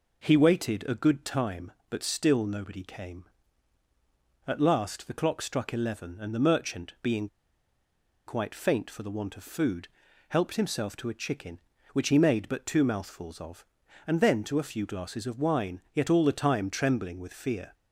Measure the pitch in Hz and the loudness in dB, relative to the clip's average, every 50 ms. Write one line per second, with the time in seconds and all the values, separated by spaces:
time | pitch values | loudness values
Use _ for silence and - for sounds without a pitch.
0 | _ _ _ _ - - 151 147 143 165 185 175 - - 110 98 - - 123 - | _ _ _ _ 4 4 6 8 8 6 6 4 0 -4 -4 -4 -2 -4 -4 2
1 | - 151 147 139 _ - - 139 123 107 92 87 85 92 - _ _ _ 117 - | 4 2 2 2 _ -4 -2 -2 -2 -2 -4 -8 -12 -14 -16 _ _ _ -8 -6
2 | - - - - - 160 139 120 107 104 101 104 101 98 92 95 90 - - - | -4 -4 -6 0 4 4 4 4 2 -2 -2 -4 -6 -8 -10 -12 -12 -12 -12 -12
3 | 95 90 87 90 90 _ _ _ _ _ _ _ _ _ _ _ _ _ _ _ | -12 -12 -12 -16 -18 _ _ _ _ _ _ _ _ _ _ _ _ _ _ _
4 | _ _ _ _ _ _ _ _ _ - - - 143 165 165 120 104 98 - - | _ _ _ _ _ _ _ _ _ -6 -2 2 2 2 4 2 0 -6 -8 -14
5 | - - - - 160 160 - - - - - 135 117 - - 117 117 113 104 - | -12 -12 -6 -2 -2 -2 -2 -2 -10 -6 -4 -6 -4 -4 -4 -2 -2 -2 -4 -6
6 | 87 87 87 104 107 104 110 117 135 160 165 - - - - 90 87 - - _ | -10 -14 -12 -10 -8 -4 0 2 4 4 4 2 0 -6 -10 -8 -12 -12 -14 _
7 | - 123 113 107 104 104 _ _ _ _ _ _ _ _ _ _ _ _ _ _ | -2 -2 0 0 -2 -6 _ _ _ _ _ _ _ _ _ _ _ _ _ _
8 | _ _ _ _ _ - - 117 104 101 - - - 190 156 110 95 - - - | _ _ _ _ _ -8 -4 -4 -4 -4 -6 -2 2 2 2 2 0 -6 -12 -10
9 | 101 101 101 107 104 98 - 101 - - - - 160 127 92 87 85 - _ _ | -8 -6 -6 -4 -6 -6 -8 -12 -18 -12 -2 0 0 0 0 -2 -8 -14 _ _
10 | _ _ _ _ _ _ - 160 180 - - - 208 175 - - 110 101 - - | _ _ _ _ _ _ 0 0 0 0 -2 -2 -2 -2 -2 -4 -4 -6 -6 -6
11 | - 117 110 _ - - 143 - - 92 85 - _ _ _ _ _ _ _ 139 | -8 -8 -6 _ -6 -6 -6 -6 -8 -14 -14 -14 _ _ _ _ _ _ _ 0
12 | 135 - 143 143 170 160 123 107 98 - 135 - _ - - 156 139 123 110 98 | 2 6 6 8 8 8 6 2 0 -4 -6 -6 _ 0 2 4 4 4 2 -2
13 | 92 - - - 90 82 82 - 80 82 85 - _ _ _ _ _ _ - - | -6 -10 -12 -12 -12 -12 -10 -12 -12 -12 -12 -16 _ _ _ _ _ _ -20 -14
14 | - - 156 165 226 226 135 107 104 - 143 151 143 - - 110 104 - 104 92 | -2 -2 2 4 4 4 4 2 0 -2 -2 -2 -2 -2 -4 -4 -4 -4 -4 -8
15 | 90 - - 117 104 127 117 123 147 165 160 131 104 92 90 90 _ _ _ 151 | -8 -6 -8 -8 -6 -6 -4 -2 0 0 0 0 -2 -4 -6 -10 _ _ _ -2
16 | 131 - 165 170 160 143 - - - - 131 107 98 95 - - 135 135 131 113 | 2 4 4 6 6 4 2 2 2 2 2 2 0 -2 -2 0 2 2 2 2
17 | 98 90 87 90 90 90 - - - 135 117 92 - - - _ _ _ | 0 -6 -8 -10 -10 -12 -14 -6 -4 -4 -4 -4 -6 -12 -18 _ _ _